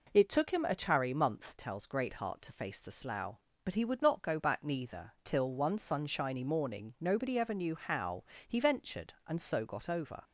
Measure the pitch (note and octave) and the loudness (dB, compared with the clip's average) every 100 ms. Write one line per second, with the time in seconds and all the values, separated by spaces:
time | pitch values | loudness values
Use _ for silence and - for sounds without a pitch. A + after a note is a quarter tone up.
0 | - G#3 G3+ D4 D#4 F4+ D#4 F#3 - D3 | 6 6 8 4 2 0 0 -2 4 4
1 | B2+ C#3 C#3 G#2 - - A#2+ G2+ - C3+ | 4 4 2 2 -12 -10 -8 -6 -2 -2
2 | B2+ - G2 - - - G2 - - - | -2 -4 -6 -6 -10 -8 -6 -6 -4 -6
3 | C3 G#2 F#2+ - _ _ - G3 A#3 B3+ | -4 -4 -6 -8 _ _ -4 -2 -2 4
4 | D4+ - - D#3+ D#3 - D3 C3+ B2 F2 | 4 4 -2 0 0 0 -2 -4 -4 -10
5 | F2 _ - C#3+ C3 B2+ D3 G#3 - C#3+ | -14 _ 0 2 2 0 0 2 0 0
6 | D3 - C3+ C3 C3 D#3+ C3+ G2+ A2 - | -2 -2 -2 -2 0 0 0 -4 -10 -4
7 | E3+ G#3+ C4 B3 A#3 G#3 E3+ D#3+ - C#3 | 0 0 2 0 0 -2 -2 -4 -2 -2
8 | F2+ F2+ - - - A#3 D4 C4+ - - | 0 -4 -10 -20 -4 2 4 2 -4 -8
9 | - - - E3 - B2+ A2 G#2+ - E3+ | -10 -16 -6 -2 0 0 -2 -6 -4 -4
10 | D3+ - - | -4 -10 -14